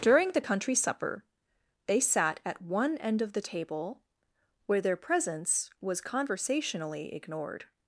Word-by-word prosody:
During 295 +11 +7
the 300 -5 +2
country 215 +2 0
supper 245 - +1 0.6
they 205 +4 +4
sat 160 -11 +4
at - - -6
one 215 - 0
end 220 -1 0
of 220 -3 -2
the 210 - -1
table 165 - -6 0.6
where 200 -1 +3
their 190 -2 +2
presence 180 - +1
was 185 -2 -2
conversationally 195 - -2
ignored. 155 0 -8
200 Hz, 135 wpm, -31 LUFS, 170-260 Hz, 0.6 s, During